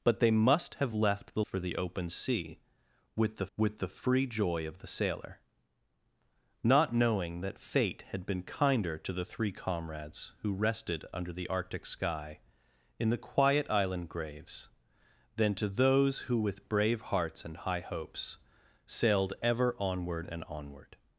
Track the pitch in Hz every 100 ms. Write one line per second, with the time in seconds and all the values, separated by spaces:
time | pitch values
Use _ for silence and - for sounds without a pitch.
0 | - 110 117 110 113 147 - - 131 107
1 | 104 101 - - 107 95 90 87 90 -
2 | 87 - - 113 82 80 _ _ _ _
3 | _ - 110 - 95 - 107 107 92 -
4 | 127 127 131 107 92 82 80 82 - -
5 | 101 87 - - _ _ _ _ _ _
6 | _ _ _ _ _ _ 117 135 160 120
7 | 117 107 87 85 95 - - 139 104 -
8 | - 98 90 92 - - 139 131 90 80
9 | - 90 90 - 107 - - 87 80 78
10 | 76 - - _ 107 95 107 110 - 82
11 | - - 90 85 92 92 - 92 - -
12 | 90 80 76 76 _ _ _ _ _ _
13 | 110 113 - - 139 143 - 104 98 90
14 | 85 85 78 73 76 - - _ _ _
15 | _ _ _ - 107 98 104 98 131 135
16 | 139 135 - 120 107 95 _ 104 107 117
17 | - 98 82 - 85 80 92 90 - 85
18 | 78 - - - _ _ _ _ - -
19 | 113 101 95 - 120 120 123 - 98 92
20 | 87 82 85 85 82 78 73 71 - -
21 | _